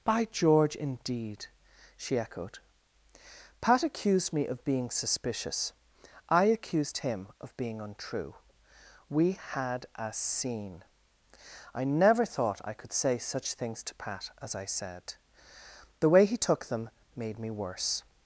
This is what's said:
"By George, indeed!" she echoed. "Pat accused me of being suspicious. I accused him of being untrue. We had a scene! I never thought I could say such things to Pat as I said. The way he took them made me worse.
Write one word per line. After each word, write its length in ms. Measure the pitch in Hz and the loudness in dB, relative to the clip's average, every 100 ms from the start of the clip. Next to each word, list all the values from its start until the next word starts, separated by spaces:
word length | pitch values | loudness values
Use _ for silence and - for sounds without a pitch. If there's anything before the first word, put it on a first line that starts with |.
"By 220 | - 220 | 2 0
George, 500 | 220 - 165 156 151 | 0 2 6 8 6
indeed!" 720 | - 147 127 - 123 110 104 - _ _ - - | 0 -6 -6 -4 -4 -4 -10 -14 _ _ -20 -20
she 220 | _ - 123 | _ -2 -2
echoed. 420 | 107 - 90 - _ _ _ _ _ - - - - _ | -2 -8 -10 -12 _ _ _ _ _ -20 -20 -20 -20 _
"Pat 220 | 220 247 | 4 4
accused 500 | 320 - 208 190 - | 4 0 4 4 2
me 140 | 156 135 | -2 -2
of 180 | 131 | -2
being 240 | - 131 123 | 0 0 0
suspicious. 840 | - 113 - 123 113 - - - _ _ _ - - - | -4 -2 -2 -2 -4 -4 -4 -6 _ _ _ -20 -20 2
I 160 | 170 | 4
accused 540 | 202 226 - 165 143 - | 4 2 0 -2 0 -4
him 280 | 139 101 101 - | -4 -4 -8 -16
of 160 | - - | -16 -8
being 220 | 120 110 | -8 -6
untrue. 540 | 104 104 - 110 73 - _ _ _ - - - _ | -10 -12 -6 -6 -6 -12 _ _ _ -20 -20 -20 _
We 240 | 147 175 | 2 2
had 520 | 190 - - 127 127 - | 0 -6 -6 -4 -6 -8
a 180 | - 110 | -8 -6
scene! 680 | - - - 123 113 101 85 - _ _ _ _ - - - - | -2 -2 -2 -2 -4 -6 -12 -18 _ _ _ _ -20 -20 -20 -10
I 100 | 120 | -4
never 420 | 135 151 196 226 | 0 4 6 6
thought 360 | 226 - 117 98 | 0 0 0 -2
I 100 | - | -8
could 200 | 110 - | -12 -6
say 240 | - 139 123 | 0 0 0
such 360 | - 135 - | -2 -4 -6
things 300 | - 120 113 | -6 -6 -6
to 120 | - | -12
Pat 360 | - - 98 - - | -10 -10 -10 -12 -14
as 140 | - | -8
I 100 | 98 | -8
said. 500 | 98 - 95 90 - - _ _ - - - - - _ | -4 -6 -6 -10 -14 -16 _ _ -20 -20 -20 -20 -20 _
The 100 | 156 | 8
way 160 | 180 | 8
he 120 | 202 240 | 8 4
took 280 | - 156 | 2 2
them 240 | - 117 113 _ _ | 0 -6 -6 _ _
made 220 | - 113 110 | -8 -8 -6
me 120 | 113 | -6
worse. 540 | 104 95 90 - - - _ | -4 -6 -4 -4 -4 -8 _